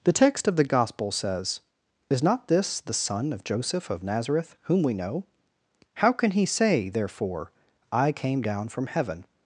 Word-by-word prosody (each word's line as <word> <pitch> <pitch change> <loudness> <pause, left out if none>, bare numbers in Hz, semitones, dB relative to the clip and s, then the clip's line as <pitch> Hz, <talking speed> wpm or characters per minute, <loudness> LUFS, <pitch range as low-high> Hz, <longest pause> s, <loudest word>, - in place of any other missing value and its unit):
The 175 - +5
text 270 -1 +5
of 205 - +4
the 155 - +6
Gospel 120 -6 0
says, 95 -2 -2 0.5
'Is 135 -1 +1
not 240 +9 +2
this 175 +3 +2
the 115 - -8
son 115 +7 0
of - - -8
Joseph 180 +9 -3
of 85 - -4
Nazareth 115 - -2
whom 180 +3 +3
we 135 -6 +2
know? 105 - -5 0.7
How 225 +2 +6
can 240 -3 +1
he 200 0 +3
say 180 - +3
therefore, 100 -3 -4 0.4
I 145 - +3
came 135 -2 -2
down 105 -1 -3
from 125 +2 -5
heaven 125 - -3
135 Hz, 180 wpm, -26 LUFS, -, 0.7 s, the